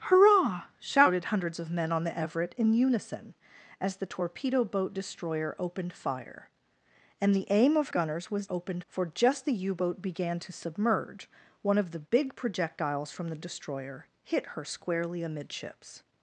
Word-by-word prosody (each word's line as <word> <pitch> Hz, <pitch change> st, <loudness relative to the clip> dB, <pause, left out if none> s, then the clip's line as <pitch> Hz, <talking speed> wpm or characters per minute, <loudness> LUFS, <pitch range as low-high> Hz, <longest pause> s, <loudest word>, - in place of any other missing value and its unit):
"Hurrah!" 370 Hz, -, +8 dB, 0.2 s
shouted 180 Hz, -12 st, +6 dB
hundreds 175 Hz, -5 st, -1 dB
of 165 Hz, -1 st, -6 dB
men 170 Hz, -1 st, -1 dB
on 165 Hz, 0 st, +1 dB
the 170 Hz, -, -3 dB
Everett 165 Hz, +1 st, -3 dB
in 220 Hz, -2 st, +4 dB
unison 245 Hz, -1 st, +1 dB, 0.4 s
as 190 Hz, 0 st, -2 dB
the 195 Hz, -, -5 dB
torpedo 245 Hz, +10 st, -1 dB
boat 195 Hz, -2 st, -2 dB
destroyer 165 Hz, -5 st, -4 dB
opened 180 Hz, 0 st, -4 dB
fire. 130 Hz, -1 st, -7 dB, 0.7 s
And 200 Hz, 0 st, +5 dB
the 195 Hz, -, 0 dB
aim 255 Hz, +10 st, +6 dB
of 300 Hz, -2 st, +2 dB
gunners 170 Hz, -, -2 dB
was 205 Hz, -1 st, -2 dB
opened! 180 Hz, 0 st, -4 dB
for 185 Hz, -1 st, -2 dB
just 260 Hz, -, +2 dB
the 270 Hz, 0 st, 0 dB
U 195 Hz, -2 st, -2 dB
boat 180 Hz, 0 st, -2 dB
began 175 Hz, -2 st, -3 dB
to 180 Hz, +2 st, -10 dB
submerge, 205 Hz, +8 st, -1 dB, 0.4 s
one 200 Hz, 0 st, +4 dB
of 195 Hz, -4 st, +1 dB
the 165 Hz, -1 st, -8 dB
big 245 Hz, -, +1 dB
projectiles 160 Hz, -, -2 dB
from 170 Hz, -2 st, -7 dB
the 160 Hz, -, -7 dB
destroyer 135 Hz, -5 st, -8 dB, 0.2 s
hit -, -, -1 dB
her -, -, -8 dB
squarely 170 Hz, 0 st, -3 dB
amidships. 155 Hz, -3 st, -9 dB
180 Hz, 165 wpm, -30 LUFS, 165-210 Hz, 0.7 s, Hurrah